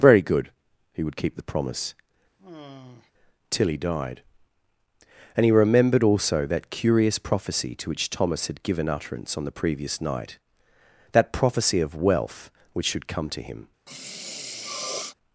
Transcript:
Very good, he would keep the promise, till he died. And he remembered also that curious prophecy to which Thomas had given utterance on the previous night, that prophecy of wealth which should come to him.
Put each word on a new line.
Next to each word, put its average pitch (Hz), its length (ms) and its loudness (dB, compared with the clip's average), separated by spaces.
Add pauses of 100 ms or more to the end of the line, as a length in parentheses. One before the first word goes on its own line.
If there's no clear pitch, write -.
Very 120 220 10
good, 73 260 -2 (460)
he 85 80 -4
would 78 120 -4
keep - 200 -4
the - 180 -14
promise, 69 400 -6 (1600)
till 101 180 2
he 78 80 -2
died. 71 460 -6 (1120)
And 113 80 4
he 113 80 6
remembered 117 500 6
also 101 440 2
that 80 240 -4
curious 113 480 2
prophecy - 560 -4
to - 160 -10
which - 180 -6
Thomas 85 380 -2
had - 160 -10
given 80 260 -2
utterance 73 480 -8
on 76 80 -6
the 71 80 -6
previous 71 480 -4
night, 67 380 -6 (760)
that 113 200 6
prophecy 113 500 0
of 76 120 -4
wealth 80 560 0 (220)
which - 140 -4
should - 240 -6
come 78 220 -6
to 71 120 -8
him. 55 240 -14 (1700)